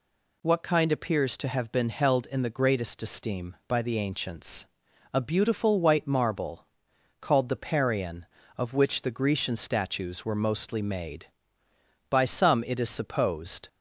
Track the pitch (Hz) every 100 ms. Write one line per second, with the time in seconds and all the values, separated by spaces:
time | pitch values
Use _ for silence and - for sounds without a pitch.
0 | _ _ _ _ 160 165 - 170 165 151
1 | - 156 131 - 131 131 113 127 117 -
2 | 139 127 123 135 123 117 131 135 113 -
3 | 107 - 113 95 90 - _ 120 117 110
4 | 101 95 - 82 - - - _ _ _
5 | _ 131 117 170 208 - 220 208 165 151
6 | 139 135 120 98 82 80 _ _ _ _
7 | _ _ - 139 127 131 - 156 127 107
8 | 90 85 85 _ _ - 120 135 139 -
9 | 127 117 135 147 - 113 - 113 95 -
10 | 90 90 110 104 107 107 - 113 101 95
11 | 82 78 - _ _ _ _ _ _ _
12 | _ 131 131 - 180 120 117 120 120 -
13 | 110 - 113 80 85 - - _